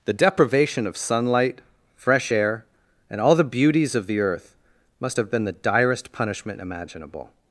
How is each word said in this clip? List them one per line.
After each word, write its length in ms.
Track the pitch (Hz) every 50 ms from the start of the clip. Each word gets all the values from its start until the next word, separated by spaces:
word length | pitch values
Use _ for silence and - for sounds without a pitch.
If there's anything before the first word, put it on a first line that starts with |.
| _
The 80 | - 101
deprivation 720 | 104 160 190 190 - 151 120 135 139 147 143 - 135 113
of 100 | 95 -
sunlight, 640 | - - - 117 117 120 123 123 123 127 131 - - _ _ _ _ _ _ _
fresh 380 | _ - 123 131 131 - -
air, 340 | 120 107 104 104 110 113 - _ _ _ _ _ _ _ _ _
and 100 | 101 104
all 140 | 107 139 165
the 80 | 160
beauties 540 | 165 123 117 120 135 156 156 160 156 127 -
of 100 | 120 98
the 140 | 101 107 104
earth 340 | 101 95 87 - - - _ _ _ _ _ _ _ _ _ _
must 180 | - 127 -
have 140 | - 110 98
been 140 | - 113 107
the 100 | 98 90
direst 560 | - - 110 101 113 123 123 127 - - -
punishment 500 | - - 117 107 98 - - 110 101 101
imaginable. 720 | 92 90 90 87 87 76 - 82 78 73 76 76 62 - _ _ _ _